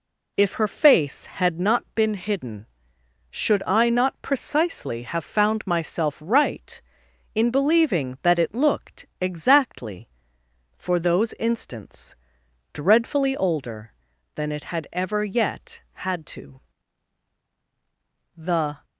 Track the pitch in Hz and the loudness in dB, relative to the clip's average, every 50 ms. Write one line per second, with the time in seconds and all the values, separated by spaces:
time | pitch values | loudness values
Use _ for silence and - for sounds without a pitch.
0 | _ _ _ _ _ _ _ - 202 196 - - 220 208 - - - 302 262 180 | _ _ _ _ _ _ _ 0 0 0 2 -2 -2 -2 -2 4 6 6 6 6
1 | 147 135 - - - - - - 185 180 160 165 180 202 233 247 - _ _ - | 4 -2 -6 -12 -14 -14 -4 0 0 0 0 0 0 2 2 0 -2 _ _ 0
2 | 220 214 214 185 - 214 208 170 - 120 107 101 110 _ _ _ _ _ _ _ | 0 0 0 -4 -2 -4 -4 -4 -4 -8 -8 -8 -12 _ _ _ _ _ _ _
3 | _ _ _ _ _ _ - - - - 214 196 - - 190 220 233 233 233 240 | _ _ _ _ _ _ -6 -4 0 2 2 2 2 0 2 2 2 2 2 2
4 | 247 262 _ _ - - 277 - - - - 302 339 349 - - - 139 120 117 | 0 0 _ _ -4 -4 -4 -4 -2 -2 0 0 0 0 -2 -6 -6 -6 -6 -6
5 | 123 - - 170 - - - 214 208 214 220 214 - 196 175 170 160 - - - | -6 -4 -4 -6 -6 -2 0 2 2 2 0 -2 -2 0 0 0 -2 -4 -2 0
6 | 160 151 - - 151 165 220 285 294 180 107 - _ - - - _ _ _ _ | 0 0 0 -4 -4 2 2 2 2 2 -2 -8 _ -18 -18 -18 _ _ _ _
7 | _ _ _ _ _ _ _ 214 226 240 226 277 277 294 330 339 320 262 - 160 | _ _ _ _ _ _ _ 0 0 2 2 2 2 4 4 4 4 2 2 -2
8 | 135 127 127 - - 175 175 165 170 - - 233 277 202 156 - _ - _ - | -2 -4 -6 0 2 2 4 4 2 0 0 2 2 2 2 0 _ -16 _ -20
9 | - _ _ _ 180 185 180 160 - 247 269 294 262 _ - - 127 110 95 87 | -20 _ _ _ -4 -4 -4 -2 4 4 4 4 4 _ -10 -10 -8 -8 -8 -8
10 | 117 _ _ _ _ _ _ _ _ _ _ _ _ _ _ _ - - 180 175 | -12 _ _ _ _ _ _ _ _ _ _ _ _ _ _ _ -2 0 0 2
11 | 165 175 170 185 226 220 - - 220 233 233 - - - - 110 - - - - | 4 2 2 2 2 0 -2 -2 0 0 0 -2 -4 -8 -8 -10 -10 -12 -16 -16
12 | - - - _ _ _ _ _ _ _ _ _ _ _ _ - 143 180 214 233 | -16 -18 -20 _ _ _ _ _ _ _ _ _ _ _ _ -2 4 4 4 4
13 | 233 - - 285 269 269 269 - 202 180 165 147 - 123 110 110 110 - _ _ | 4 0 0 0 0 2 0 0 0 0 0 0 -2 -6 -8 -8 -10 -14 _ _
14 | _ _ _ _ _ _ _ - 151 151 151 151 - - - 165 156 - - - | _ _ _ _ _ _ _ -6 -4 -4 -4 -6 -6 -6 -6 -6 -6 -4 -4 -4
15 | 185 185 214 208 208 202 190 240 214 143 101 - _ - - - _ _ _ - | -4 -2 -2 -4 -4 -2 0 0 0 0 -4 -8 _ -16 -16 -16 _ _ _ -8
16 | - 185 185 170 156 - - 127 - 143 131 135 _ _ _ _ _ _ _ _ | -4 -4 -4 -4 -6 -10 -10 -10 -12 -14 -18 -20 _ _ _ _ _ _ _ _
17 | _ _ _ _ _ _ _ _ _ _ _ _ _ _ _ _ _ _ _ _ | _ _ _ _ _ _ _ _ _ _ _ _ _ _ _ _ _ _ _ _
18 | _ _ _ _ _ _ _ 165 156 175 175 165 156 147 147 - _ _ _ | _ _ _ _ _ _ _ -8 -2 0 0 0 0 -2 -4 -10 _ _ _